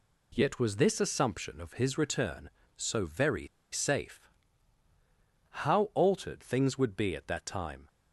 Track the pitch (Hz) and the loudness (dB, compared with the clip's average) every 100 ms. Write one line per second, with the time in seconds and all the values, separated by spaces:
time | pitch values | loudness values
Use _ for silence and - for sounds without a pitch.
0 | _ _ _ - 135 - 117 101 185 - | _ _ _ 0 0 2 -2 4 2 2
1 | 107 - 131 85 - 73 85 - 131 139 | -2 2 0 0 -10 -10 -12 -2 -2 0
2 | 151 - 107 67 - _ _ - - 117 | -2 0 -2 -4 -14 _ _ -8 -4 -2
3 | 87 76 147 92 71 _ _ - - 135 | -2 0 0 0 -6 _ _ -4 0 0
4 | - - _ _ _ _ _ _ _ _ | -2 -16 _ _ _ _ _ _ _ _
5 | _ _ _ _ _ - 139 190 202 - | _ _ _ _ _ -4 2 2 2 4
6 | 180 185 - 67 - 123 135 131 131 95 | 4 4 -4 -10 -2 2 2 2 0 2
7 | 104 73 - 85 - 98 82 69 73 _ | -2 -2 -4 -6 -4 -6 -6 -8 -18 _
8 | _ | _